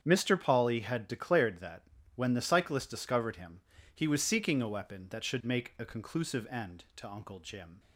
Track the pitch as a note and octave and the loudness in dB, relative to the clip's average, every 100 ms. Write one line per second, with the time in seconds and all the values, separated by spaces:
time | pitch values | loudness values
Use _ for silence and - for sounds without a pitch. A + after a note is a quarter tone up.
0 | D3+ F#3 - F#3+ - B2+ A#2+ A#2 A2 B2 | 6 4 6 2 6 4 4 0 -2 -4
1 | G#2 A#2+ - F3 A#2 E2+ F2 E2+ - - | -4 -8 2 4 4 0 -12 -12 -18 -20
2 | - - B2+ B2 - F3 F3 C#3 - A2+ | -16 -2 2 2 4 4 4 -2 -2 -10
3 | - B2 A2+ - F2 F2 _ - - - | 0 0 0 -6 -14 -16 _ -20 -20 -4
4 | D#3 D3 - A3 G#3+ C#3+ A2+ G#2 - G2 | 0 2 2 0 2 0 0 -4 -6 -12
5 | F#2 A2+ - C3 A#2 B2 A#2+ - A2+ A#2 | -10 -8 -4 -2 0 0 -2 -12 -8 -8
6 | - D#3+ D#3+ C3 G#2+ B2 G2+ E2+ - - | -4 -4 -2 -4 -4 -6 -6 -10 -18 -14
7 | A2 G2+ G2+ F#2+ - G2+ E2+ F#2+ _ | -10 -10 -10 -14 -12 -14 -14 -18 _